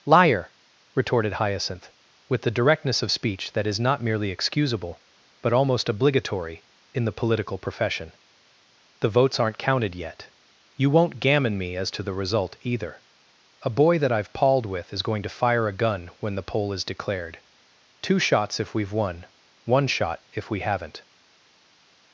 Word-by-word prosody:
"Liar!" - - +6 0.4
retorted 110 -5 +1
Hyacinth, 95 -3 -3 0.4
with - - -1
the 120 -2 -2
directness 135 -1 +3
of - - 0
speech 105 -6 -1
that 105 -1 -1
is 105 +2 -1
not 130 0 +1
merely 110 -3 -1
excusable, 110 - -1 0.4
but 120 - +1
almost 125 -2 +3
obligatory, 120 - 0 0.3
in 125 - -1
the 110 - 0
political 115 -4 -1
profession; - - -4 0.9
"the 120 - +2
votes 125 +3 +4
aren't 110 -3 +1
counted 125 -8 +1
yet. 85 -2 -11 0.5
You 140 +1 +3
won't 165 -5 +4
gammon 135 -7 +3
me 90 -1 -5
as 95 0 -2
to - - -6
the 100 - -5
result, 95 -1 -2
either. 120 -3 -5 0.6
A 135 - 0
boy 155 +8 +5
that 135 -5 +2
I've 105 -4 -1
palled 135 -4 +3
with 95 -1 -7
is 100 - 0
going 110 0 -2
to 105 - -5
fire 120 -3 +2
a 105 - -4
gun 100 -4 -1
when 105 -3 -5
the 95 - -5
poll 100 -2 -3
is 90 -3 -3
declared; - - -6 0.6
two 190 0 +2
shots 105 -10 +2
if 110 - -5
we've 105 -2 -3
won, 90 -5 -3 0.4
one 130 +4 +4
shot 125 - -1
if - - -8
we - - -3
haven't." - - -4
110 Hz, 165 wpm, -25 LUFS, 100-130 Hz, 0.9 s, Liar